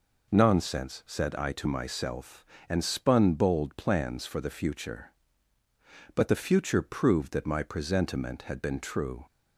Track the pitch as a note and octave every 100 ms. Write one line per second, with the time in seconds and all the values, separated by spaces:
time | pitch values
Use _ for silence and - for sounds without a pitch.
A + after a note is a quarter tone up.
0 | _ _ _ G2+ A2+ F#2 - C#2 C2 -
1 | - - D2 C#2+ C#2+ C#2 D#2 C2+ C2 -
2 | C2 B1 - - _ - - F2 - -
3 | - B2 G2 D2+ G2 E2+ D2 - - F2+
4 | B1+ B1 - D#2 C#2+ - D#2+ C#2+ - A1+
5 | - _ _ _ _ _ _ _ _ -
6 | - - - G#2+ - F#3 - G2+ - -
7 | C#3+ E2+ C#2 - D2+ D2+ D2 - D2 F#2+
8 | E2+ C2 B1+ C2 - C2+ D2 C2+ - -
9 | C#2 B1 C2+ _ _